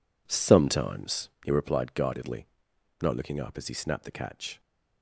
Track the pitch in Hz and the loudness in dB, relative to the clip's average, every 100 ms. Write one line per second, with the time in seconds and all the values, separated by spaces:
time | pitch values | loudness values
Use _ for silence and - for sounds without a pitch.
0 | _ _ - - - 98 71 73 52 50 | _ _ -8 -6 8 8 8 0 -4 -8
1 | 50 - - _ - 71 - 69 64 - | -8 -8 -8 _ -2 -2 0 -2 -2 -2
2 | 65 - 62 58 - _ _ _ _ _ | -2 -2 -8 -8 -10 _ _ _ _ _
3 | 82 62 - 71 64 - - 62 - 71 | -2 -2 -4 -6 -6 -10 -10 -8 -6 -6
4 | - - - - - - _ _ _ _ | -8 -10 -10 -10 -14 -14 _ _ _ _